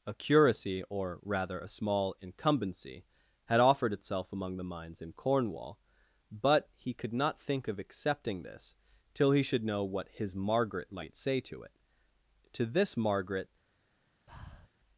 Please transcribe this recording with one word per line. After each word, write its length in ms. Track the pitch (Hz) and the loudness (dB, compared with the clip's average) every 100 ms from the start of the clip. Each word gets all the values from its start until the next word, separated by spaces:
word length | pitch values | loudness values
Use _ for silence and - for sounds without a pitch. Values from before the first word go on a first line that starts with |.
A 100 | - | -10
curacy, 680 | 107 - 151 143 - 101 95 - | -10 4 6 8 4 -2 -4 -4
or, 300 | 101 92 85 | -4 -4 -6
rather, 380 | 101 98 92 90 | -2 -2 -2 -6
a 80 | 90 | -8
small 480 | - 104 101 98 - | -6 0 0 0 -4
incumbency, 840 | 92 - 156 147 101 90 67 64 _ _ _ _ | -14 0 2 2 0 -6 -12 -14 _ _ _ _
had 140 | - 117 | 2 6
offered 340 | 127 139 117 | 6 6 2
itself 400 | 101 - 95 92 | -2 -4 -4 -4
among 240 | 98 92 92 | -6 -6 -6
the 60 | |
mines 380 | 90 85 82 82 | -6 -8 -10 -12
in 120 | 82 | -14
Cornwall; 680 | - 131 135 113 80 62 107 _ _ _ _ _ | -6 0 2 0 -4 -10 -14 _ _ _ _ _
but 380 | 110 139 143 - _ | -2 4 4 2 _
he 180 | 131 | -10
could 180 | 120 113 | -6 -4
not 260 | 120 151 - | -2 -2 -2
think 300 | - 139 120 | -4 -2 -2
of 100 | 101 | -6
accepting 640 | - - 147 143 - 95 | -8 -4 -4 -2 -4 -6
this 320 | 62 50 - - _ _ _ | -8 -14 -16 -18 _ _ _
till 200 | - 139 | 2 6
he 100 | 143 | 6
should 240 | 131 127 110 | 4 0 0
know 180 | 104 | 0
what 240 | 98 95 - | 0 -2 -6
"his 260 | - 104 | -6 -4
Margaret" 560 | 92 98 113 113 92 - | -2 2 2 2 -4 -8
might 260 | 92 78 - | -10 -10 -6
say 260 | 135 131 | -2 -2
to 220 | - 65 | -4 -12
it. 80 | 55 _ _ _ _ _ _ _ _ | -14 _ _ _ _ _ _ _ _
To 100 | - | -4
this 320 | 117 143 196 - | 0 2 2 0
Margaret 540 | 107 98 92 95 90 _ _ _ _ _ _ _ - - - - - _ _ | 2 0 0 -4 -4 _ _ _ _ _ _ _ -20 -18 -16 -18 -20 _ _